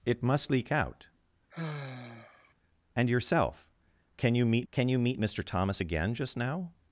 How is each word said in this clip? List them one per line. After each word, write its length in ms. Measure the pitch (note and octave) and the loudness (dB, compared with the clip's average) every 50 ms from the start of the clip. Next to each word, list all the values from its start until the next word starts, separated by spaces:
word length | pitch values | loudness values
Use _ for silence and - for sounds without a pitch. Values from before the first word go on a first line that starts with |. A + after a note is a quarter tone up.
| _ | _
It 180 | A#2+ A#2+ - A#2 | 0 -2 0 2
must 260 | A#2+ C3+ D3 - - | 2 2 2 2 2
leak 220 | C#3 B2+ A#2+ - | 0 0 0 0
out." 380 | - D3+ F#2 B1 - _ - - _ _ _ _ _ _ _ _ - E3 E3 D#3 D3+ C#3+ C#3 C3 B2+ B2+ B2 A#2 A#2 A2+ A2 - - - _ _ _ _ _ _ _ _ _ _ _ | 0 0 0 -2 -6 _ -20 -20 _ _ _ _ _ _ _ _ -12 -10 -8 -6 -6 -8 -8 -10 -12 -12 -14 -16 -16 -18 -20 -20 -20 -20 _ _ _ _ _ _ _ _ _ _ _
"And 120 | A#2+ B2 | 0 2
yourself? 640 | A#2+ B2 B2 - - E3+ E3 G2+ B1 - - - _ _ _ _ _ _ _ _ _ _ | 2 2 0 2 2 2 2 2 0 -2 -10 -20 _ _ _ _ _ _ _ _ _ _
Can 160 | - - A#2 A#2+ | 0 2 2 4
you 140 | A#2+ B2 | 4 4
meet 200 | A#2 A2+ A#2+ - - | 4 4 2 0 0
can 160 | - - B2 | -2 0 2
you 140 | B2+ C3 B2+ | 2 2 2
meet 180 | A#2+ B2 B2+ - | 2 0 0 0
Mister 240 | G#2+ G#2 - - | -2 -2 -2 -4
Thomas 380 | - - - F2+ F#2+ G2 F#2+ - | -6 -2 0 0 2 2 0 -2
again 340 | F2+ D#2+ E2+ D#2 D#2+ G2+ A#2+ | -2 -2 0 0 0 -2 -2
just 220 | A#2+ C#3+ - - | -2 -4 -6 -4
now? 380 | B2 A#2+ B2+ D3 F#3 F3+ E3+ - _ _ _ | -4 -4 -4 -4 -6 -8 -10 -12 _ _ _